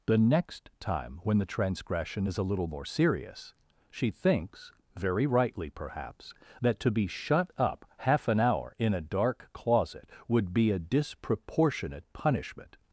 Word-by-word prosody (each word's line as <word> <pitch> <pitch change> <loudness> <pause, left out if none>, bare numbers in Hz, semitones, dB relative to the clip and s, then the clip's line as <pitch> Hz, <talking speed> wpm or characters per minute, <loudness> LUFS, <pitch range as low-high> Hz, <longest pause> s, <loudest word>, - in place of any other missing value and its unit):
The 110 - +5
next 120 +10 +3
time, 65 +5 -5
when 105 -1 +3
the 100 - +2
transgression 95 +1 -2
is 95 -1 -2
a - - +2
little 95 -3 -1
more 70 -3 -8
serious, 170 - -1 0.4
she - - -1
thinks, - - 0 0.2
very 95 +8 0
rightly 125 - +1
perhaps, - - -11 0.3
that 120 -4 +2
to 125 - +3
be 105 -2 +1
shut 150 - 0
up 130 - 0
half 135 +1 +2
an 110 -1 +4
hour 120 +2 +2
in 110 -2 +3
a 90 - -1
dark 80 - -1
closet 115 -6 0 0.2
would 115 -6 +2
be 110 +1 +4
a 95 - -1
disproportionate 120 - -1
punishment. - - -2
110 Hz, 155 wpm, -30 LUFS, 90-125 Hz, 0.4 s, The